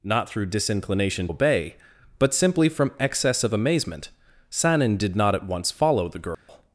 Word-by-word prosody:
Not - - 0
through 105 -3 -5
disinclination 100 -2 -2
obey, 85 -4 0 0.4
but 135 0 +3
simply 165 0 +4
from 145 -4 -1
excess 130 -2 +1
of 115 -1 -1
amazement, 110 - -1 0.4
Sanin 145 -11 +2
did 100 -2 -3
not 105 -2 +2
at 95 0 -5
once 90 -1 -2
follow 155 - +1
the - - -13
girl. - - -12
105 Hz, 160 wpm, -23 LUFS, 95-140 Hz, 0.4 s, simply